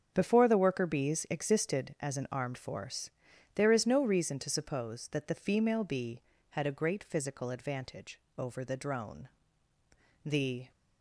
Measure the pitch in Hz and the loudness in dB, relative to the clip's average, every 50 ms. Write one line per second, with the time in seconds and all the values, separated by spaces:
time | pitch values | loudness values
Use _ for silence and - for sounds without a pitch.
0 | _ _ _ - 180 - 233 240 247 233 220 196 185 185 180 - 185 165 156 143 | _ _ _ 0 2 6 8 8 8 8 6 6 6 4 4 2 0 0 0 0
1 | 135 143 156 - - - - - - - 214 214 - - - 135 127 - 147 _ | 0 0 0 -2 -2 -4 -6 -4 2 2 2 2 2 0 -2 -2 -2 -4 -10 _
2 | 147 147 127 139 135 - - 139 127 123 127 - - - - 107 98 - - - | -6 -4 -4 -4 -6 -4 -4 -4 -4 -6 -8 -10 -8 -8 -8 -8 -8 -8 -10 -10
3 | - - _ _ _ _ - - _ _ _ - 208 220 226 220 220 226 254 285 | -10 -12 _ _ _ _ -20 -20 _ _ _ 2 6 6 6 6 4 4 4 4
4 | 285 226 196 180 160 - 143 131 - - - 156 143 - 156 131 117 113 110 120 | 4 4 2 2 2 0 -4 -6 -4 -4 -4 -4 -4 -4 -4 -4 -4 -6 -8 -10
5 | - - - 151 - - - - - - 202 214 220 226 220 226 214 170 143 127 | -10 -6 -6 -6 -2 -4 -6 -4 -2 0 0 2 2 2 0 0 -2 -2 -2 -4
6 | 120 117 117 120 _ _ _ _ _ _ - 156 143 143 139 - 156 160 190 208 | -4 -6 -8 -12 _ _ _ _ _ _ -6 -2 -2 -2 -2 0 -2 -2 -2 -2
7 | - - - 160 131 139 - - 131 123 127 120 - 147 139 135 127 - - 127 | -8 -4 -2 -2 -2 -2 -6 -6 -6 -6 -6 -6 -6 -6 -4 -4 -6 -10 -14 -16
8 | - - - _ _ _ _ - 131 123 - 131 131 120 131 131 - 143 139 123 | -16 -16 -18 _ _ _ _ -8 -8 -6 -6 -8 -6 -6 -6 -6 -4 -6 -4 -4
9 | 107 104 71 73 - - _ _ _ _ _ _ _ _ _ _ _ _ _ _ | -6 -8 -10 -14 -16 -18 _ _ _ _ _ _ _ _ _ _ _ _ _ _
10 | _ _ _ _ _ 151 147 147 135 131 123 123 127 - _ _ _ _ _ _ | _ _ _ _ _ -2 0 0 0 0 -4 -6 -10 -14 _ _ _ _ _ _